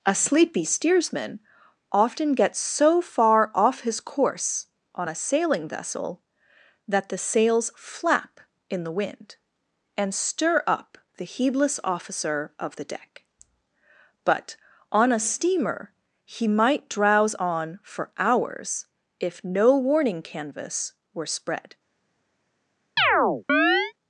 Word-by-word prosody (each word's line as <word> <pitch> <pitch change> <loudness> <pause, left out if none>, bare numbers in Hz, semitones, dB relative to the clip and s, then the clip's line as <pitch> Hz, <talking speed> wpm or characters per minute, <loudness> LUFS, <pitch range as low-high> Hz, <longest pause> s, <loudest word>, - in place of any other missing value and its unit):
A 195 0 +2
sleepy 310 - +3
steersman 325 - +1 0.5
often 240 +9 +2
gets 210 -7 +2
so 315 +4 +4
far 220 -9 +4
off 225 +7 +3
his 230 -2 -3
course 280 -2 -2 0.3
on 180 -3 -4
a 160 - -6
sailing 285 - 0
vessel - - -7 0.7
that 195 -1 -1
the 190 - -5
sails 230 +3 +2
flap 330 -4 -2 0.3
in 185 -3 -4
the 165 - -7
wind 205 +3 -7 0.6
and 200 -1 -2
stir 320 - +1
up - - -2 0.2
the 180 - -8
heedless 270 +7 0
officer 170 -4 -4
of - - -8
the - - -9
deck, - - -14 1.0
but - - 0 0.4
on 225 +4 +5
a 230 - +1
steamer 335 +12 -1 0.3
he 230 - -5
might 225 +6 +2
drowse 210 +1 +3
on 170 -1 -4
for - - -9
hours - - -1 0.3
if 175 0 -6
no 205 +8 +4
warning 265 - +1
canvas 150 -4 -7 0.2
were - - -8
spread. - - -5
220 Hz, 115 wpm, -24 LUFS, 190-280 Hz, 1.0 s, on